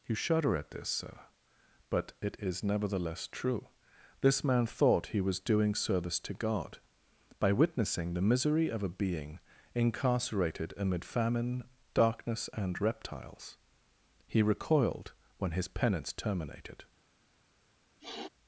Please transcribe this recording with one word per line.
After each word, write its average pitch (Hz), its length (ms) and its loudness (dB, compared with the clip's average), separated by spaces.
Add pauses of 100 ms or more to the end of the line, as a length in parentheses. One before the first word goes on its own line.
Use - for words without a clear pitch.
You 113 80 0
shudder 156 400 2
at 76 160 -6
this, - 180 -8
Sir, - 300 -6 (680)
but 90 320 0
it 104 180 -4
is 92 240 -4
nevertheless 101 640 -2
true; - 400 -4 (540)
this 135 220 4
man 123 220 4
thought 110 480 2
he 101 80 2
was 92 180 0
doing 107 360 2
service 90 460 -2
to - 120 -8
God, 107 460 -4 (600)
by 101 140 4
witnessing 101 640 2
the 90 120 2
misery 151 400 2
of 110 140 -4
a 98 80 -2
being 82 500 -4 (360)
incarcerated 117 1000 0
amid 92 300 0
famine, 120 640 -2 (240)
darkness, 113 640 2
and 92 260 -2
reptiles. - 760 -6 (680)
He - 160 2
recoiled 107 720 2 (240)
when 92 140 -2
his 87 160 -2
penance 95 440 -2
terminated. - 760 -6 (1600)